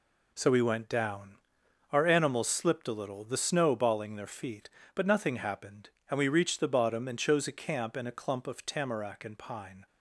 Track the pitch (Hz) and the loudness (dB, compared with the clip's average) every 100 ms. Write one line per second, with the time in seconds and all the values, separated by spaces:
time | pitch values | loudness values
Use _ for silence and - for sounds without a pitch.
0 | _ _ _ - 147 127 117 113 110 120 | _ _ _ 0 4 4 4 0 -2 -2
1 | 110 101 98 101 _ _ _ _ _ 147 | -2 -6 -14 -20 _ _ _ _ _ 2
2 | 170 170 151 123 107 - 170 160 139 107 | 6 6 4 2 0 0 0 0 -4 -6
3 | 101 101 107 131 - 175 165 117 123 110 | -6 -10 -6 -4 0 4 4 4 2 2
4 | 104 107 101 - 139 107 - - - - | -4 -8 -10 -10 -10 -10 -16 -20 -8 -2
5 | 185 208 156 120 104 98 98 104 - _ | 2 2 0 -2 -4 -6 -10 -18 -20 _
6 | _ 143 139 156 175 - 151 131 113 113 | _ 0 4 4 2 -2 0 2 2 0
7 | 127 120 - 147 135 - - 143 113 135 | -6 -4 2 2 0 -8 -6 -4 -4 -6
8 | 120 - - 127 135 120 - 156 135 113 | -8 -8 -4 -4 -4 -8 -6 -6 -4 -4
9 | 104 98 113 110 - 113 98 95 98 _ | -6 -10 -14 -14 -12 -12 -12 -18 -20 _